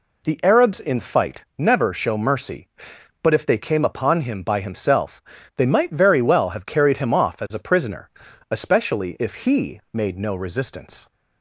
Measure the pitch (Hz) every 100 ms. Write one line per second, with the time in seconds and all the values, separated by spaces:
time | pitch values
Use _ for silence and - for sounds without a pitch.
0 | _ _ - 156 185 226 247 190 - 123
1 | - 127 87 - _ - 170 240 110 90
2 | 120 107 113 135 - 71 - _ - -
3 | - _ 165 151 - 110 - 156 151 -
4 | 131 165 120 101 90 104 98 90 - 131
5 | 73 - - - - - 123 220 349 151
6 | 196 156 120 165 92 95 - 156 147 135
7 | 131 160 104 - 107 107 - 180 120 90
8 | - _ - - _ - - 208 - 110
9 | 92 - 113 - - 277 87 - _ 113
10 | 104 90 104 92 92 98 131 87 78 -
11 | - _ _ _